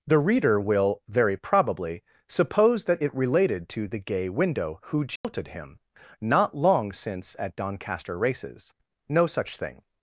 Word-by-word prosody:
The 155 +1 +6
reader 195 - +4
will, 100 -1 +1
very 105 -3 +2
probably, 85 +1 0 0.2
suppose 220 +1 +3
that 175 -3 +1
it 145 -1 -1
related 130 - +1
to 110 -2 -5
the 110 - -6
gay 95 -1 -4
window 140 - -1
who 150 -1 -2
jilted 125 - -7
him - - -14 0.4
not 175 - +3
long 145 - +3
since 95 -1 -6
at - - -7
Doncaster 100 0 -6
races; - - -4 0.3
no 170 +3 +4
such - - -4
thing. - - -9
125 Hz, 150 wpm, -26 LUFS, -, 0.4 s, The